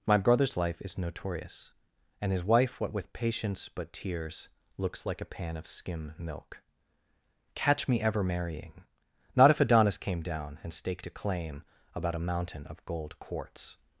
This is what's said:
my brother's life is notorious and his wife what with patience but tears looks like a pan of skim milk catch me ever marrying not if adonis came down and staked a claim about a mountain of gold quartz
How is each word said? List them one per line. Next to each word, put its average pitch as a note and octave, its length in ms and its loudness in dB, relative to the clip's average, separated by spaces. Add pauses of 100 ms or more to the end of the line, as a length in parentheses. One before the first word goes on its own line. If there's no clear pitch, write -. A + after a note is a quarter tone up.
my G#2 120 6
brother's B2 400 4
life F2 240 0
is - 160 -6
notorious F2 760 -6 (460)
and G2 120 0
his F#2 120 0
wife A#2 380 4
what F#2+ 120 -2
with G#2 200 -4
patience A2+ 560 -2
but - 240 -8
tears E2 560 -6 (280)
looks - 280 -4
like F#2+ 160 -4
a - 40 -4
pan E2 320 -6
of D#2 100 -10
skim D#2+ 500 -6
milk E2 440 -8 (920)
catch - 340 2
me A#2+ 140 2
ever G#2+ 220 2
marrying E2+ 600 -4 (520)
not C3 160 10
if - 100 2
adonis A2 360 6
came F2 240 -2
down D#2 420 -6
and G2+ 100 -6
staked - 320 -4
a E2+ 60 -8
claim E2 520 -4 (300)
about E2+ 220 0
a E2 40 -2
mountain F2 480 -2
of - 180 -12
gold D#2+ 340 -6
quartz - 580 -8 (240)